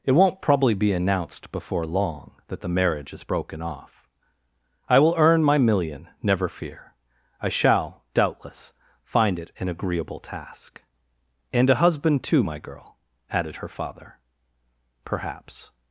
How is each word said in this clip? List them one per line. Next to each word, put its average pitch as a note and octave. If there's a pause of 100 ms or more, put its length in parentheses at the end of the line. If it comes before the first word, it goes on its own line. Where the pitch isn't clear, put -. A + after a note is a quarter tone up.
It C3
won't F3
probably C3+
be G2+
announced F#2
before F2+
long E2 (140)
that F#2
the F#2+
marriage F2
is -
broken E2
off. D#2 (840)
I C3
will D#3+
earn D#3+
my D3
million, F#2 (140)
never F#2
fear. - (460)
I G2+
shall, F#2+ (100)
doubtless, - (300)
find G#2+
it E2
an F#2
agreeable E2+
task." - (720)
"And B2+
a B2+
husband, D3+
too, C#3+
my D#2
girl," - (320)
added E2
her G2+
father. - (840)
"Perhaps." - (200)